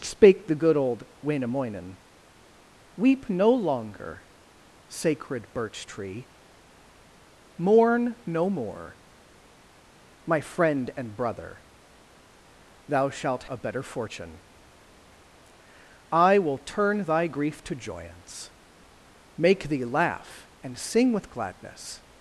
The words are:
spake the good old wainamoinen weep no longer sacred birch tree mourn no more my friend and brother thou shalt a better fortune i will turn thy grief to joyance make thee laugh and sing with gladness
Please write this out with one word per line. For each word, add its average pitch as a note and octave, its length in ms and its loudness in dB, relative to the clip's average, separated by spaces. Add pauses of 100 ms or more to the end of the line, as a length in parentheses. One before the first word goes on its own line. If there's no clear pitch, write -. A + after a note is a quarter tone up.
spake - 440 8
the D#3 80 0
good D#3 200 4
old B2+ 300 0 (160)
wainamoinen A#2+ 760 -4 (960)
weep C4 340 2
no G3 220 4
longer A#2+ 760 -2 (600)
sacred - 680 -4
birch A2+ 340 -8
tree G2 420 -12 (1300)
mourn A3+ 580 4 (100)
no E3 240 0
more F#2+ 480 -6 (1300)
my E3 140 2
friend C#3+ 560 0
and A2+ 220 -10
brother F2+ 460 -6 (1200)
thou C#3 220 0
shalt C3 420 -6
a C3 80 -8
better A#2 240 -6
fortune F#2 600 -10 (1700)
i F3+ 240 6
will D3+ 220 2
turn G#3 460 -2
thy D#3+ 220 0
grief D3 380 -4
to F3 100 -8
joyance E2+ 760 -14 (880)
make F3+ 300 2
thee C3 180 -2
laugh C3+ 600 -4 (160)
and B2+ 160 -12
sing A#3+ 360 2
with - 160 -6
gladness - 720 -12 (180)